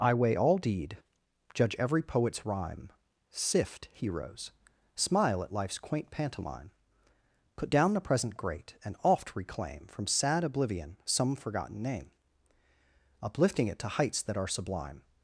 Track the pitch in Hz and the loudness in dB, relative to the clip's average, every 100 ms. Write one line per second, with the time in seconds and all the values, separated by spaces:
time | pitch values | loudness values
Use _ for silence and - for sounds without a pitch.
0 | 123 120 120 90 131 190 120 95 73 - | 6 6 4 6 4 4 2 0 -4 -10
1 | _ _ _ _ _ - 117 - 127 160 | _ _ _ _ _ 2 2 4 0 0
2 | 160 123 117 - 110 98 82 78 - _ | 2 2 2 -2 -4 -4 -4 -8 -14 _
3 | _ _ _ - - 190 104 - - - | _ _ _ -6 0 0 0 -6 -20 -6
4 | 110 85 64 - - _ - _ _ - | -4 -4 -6 -12 -16 _ -20 _ _ -4
5 | - 185 175 95 90 101 98 - - 151 | 0 2 2 0 -2 -4 -4 -8 -4 -4
6 | - - 147 - 82 60 76 _ _ _ | -4 -4 -4 -4 -8 -8 -14 _ _ _
7 | _ _ _ _ _ - 143 143 175 208 | _ _ _ _ _ -10 2 4 4 2
8 | - 127 117 95 95 73 - - 104 - | 0 0 0 -4 -4 -4 -10 -12 -10 0
9 | 180 190 - - 90 - 85 - 85 - | 4 4 2 -8 -8 -6 -6 -8 -14 -8
10 | 104 - 139 160 170 135 127 90 78 95 | -2 0 2 2 0 0 0 -2 -6 -10
11 | - - 131 135 - 101 - 104 120 113 | -2 0 2 0 -4 -4 -4 -6 -4 -6
12 | 64 _ _ _ _ _ _ _ _ _ | -8 _ _ _ _ _ _ _ _ _
13 | _ _ 110 - 190 - 110 - 104 - | _ _ -6 4 4 4 0 -2 -4 0
14 | 131 - - 101 95 - 95 90 71 71 | 0 0 -4 -2 -2 -4 -4 -6 -6 -12
15 | _ _ | _ _